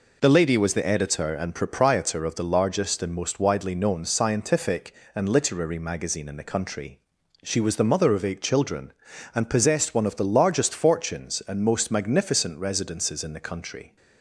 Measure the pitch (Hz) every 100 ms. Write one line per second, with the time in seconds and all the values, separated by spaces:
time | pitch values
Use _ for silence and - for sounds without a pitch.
0 | _ _ 139 156 156 120 101 107 82 104
1 | 95 - 78 76 85 - 95 - 135 113
2 | - 82 80 - 87 90 95 98 95 -
3 | 90 85 90 - 98 101 92 90 104 87
4 | 82 - 110 107 - 170 - 87 - -
5 | - 107 98 131 - 87 80 82 82 85
6 | 85 82 73 73 - 98 95 - 69 67
7 | _ _ _ _ - 120 107 104 113 180
8 | 165 101 104 92 - 135 143 76 67 _
9 | - - - 117 110 127 139 156 - 117
10 | 104 - 98 117 180 170 - - 160 165
11 | - 78 65 - - 98 110 117 - 107
12 | 101 156 - - 92 78 98 95 87 82
13 | - 76 80 78 - 85 - 65 - _
14 | _ _